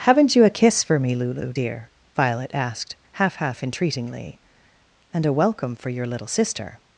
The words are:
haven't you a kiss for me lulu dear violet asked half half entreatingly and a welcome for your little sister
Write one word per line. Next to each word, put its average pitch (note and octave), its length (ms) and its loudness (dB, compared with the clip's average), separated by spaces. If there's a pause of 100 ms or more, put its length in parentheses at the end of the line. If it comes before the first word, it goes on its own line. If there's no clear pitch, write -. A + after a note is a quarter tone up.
haven't C4+ 300 6
you A#3+ 80 10
a G#3 60 8
kiss A3 340 4
for D#3+ 140 2
me B2+ 160 0
lulu B2 400 -4
dear A#2 380 -6 (260)
violet B2+ 400 -2
asked B2 400 -6 (200)
half F#3+ 200 0
half C3+ 300 -6
entreatingly B2 720 -6 (760)
and D#3 140 0
a C#3+ 60 2
welcome D3 420 0
for - 140 -10
your B2 180 -6
little A#2 220 -8
sister - 500 -4 (180)